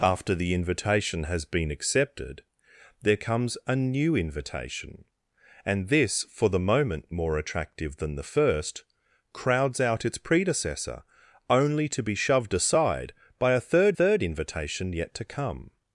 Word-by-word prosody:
After 95 Hz, +2 st, +2 dB
the 90 Hz, 0 st, 0 dB
invitation 90 Hz, 0 st, 0 dB
has 85 Hz, -1 st, -3 dB
been 80 Hz, +1 st, -2 dB
accepted 75 Hz, -2 st, -1 dB, 0.6 s
there 105 Hz, 0 st, +4 dB
comes 115 Hz, +1 st, -2 dB
a 130 Hz, -, 0 dB
new 135 Hz, +5 st, +1 dB
invitation, 75 Hz, -6 st, -6 dB, 0.6 s
and 100 Hz, -1 st, -1 dB
this, -, -, +4 dB
for -, -, 0 dB
the 95 Hz, -, +1 dB
moment 100 Hz, -, +1 dB
more 80 Hz, -2 st, -1 dB
attractive 75 Hz, -1 st, -6 dB
than 75 Hz, -1 st, -5 dB
the 70 Hz, -1 st, -9 dB
first, 150 Hz, -, +1 dB, 0.5 s
crowds 130 Hz, 0 st, +1 dB
out 115 Hz, -3 st, +1 dB
its 115 Hz, -, -2 dB
predecessor 170 Hz, -2 st, 0 dB, 0.5 s
only 150 Hz, +4 st, +3 dB
to -, -, -3 dB
be 110 Hz, -1 st, -2 dB
shoved 120 Hz, 0 st, +2 dB
aside 65 Hz, -8 st, +2 dB, 0.3 s
by 125 Hz, 0 st, +4 dB
a 125 Hz, -2 st, +1 dB
third 185 Hz, +2 st, +5 dB
third 190 Hz, +3 st, +4 dB
invitation 80 Hz, +2 st, -4 dB
yet 85 Hz, 0 st, -5 dB
to -, -, -6 dB
come. -, -, -7 dB
100 Hz, 145 wpm, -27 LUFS, 85-130 Hz, 0.6 s, third